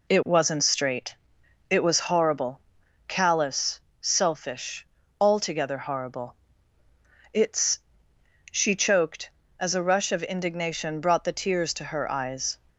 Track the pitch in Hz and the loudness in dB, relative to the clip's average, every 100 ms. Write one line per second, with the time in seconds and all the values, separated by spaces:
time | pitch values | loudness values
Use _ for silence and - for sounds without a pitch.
0 | _ 190 151 170 160 151 - - 135 127 | _ 2 6 4 4 0 0 0 -2 -2
1 | - - _ _ _ _ _ 185 165 156 | -8 -18 _ _ _ _ _ 2 4 0
2 | - 175 160 143 127 135 _ _ _ _ | 2 2 2 0 -4 -6 _ _ _ _
3 | - - 180 165 143 - - - _ _ | -8 0 2 4 0 -2 -4 -6 _ _
4 | - - 185 156 - 127 - - _ _ | -4 0 0 0 -8 -10 -12 -14 _ _
5 | _ _ 208 208 202 156 139 135 - 135 | _ _ 4 4 0 -2 -2 -4 -6 -6
6 | 127 123 123 _ _ _ _ _ _ _ | -6 -10 -12 _ _ _ _ _ _ _
7 | _ _ _ - - - - - _ _ | _ _ _ 0 2 2 -2 -2 _ _
8 | _ _ _ _ - - - 190 - 196 | _ _ _ _ -10 -2 0 0 2 2
9 | 160 - - _ _ - 180 185 175 190 | 2 -4 -18 _ _ -8 -2 0 2 2
10 | - 185 165 185 175 170 165 156 160 156 | 2 -4 -4 -4 -4 -4 -6 -4 -6 -2
11 | 170 170 - 165 196 180 165 - 147 151 | 2 2 0 -4 -2 0 -2 -6 -6 -6
12 | 131 139 131 131 - - _ | -4 -4 -4 -6 -8 -8 _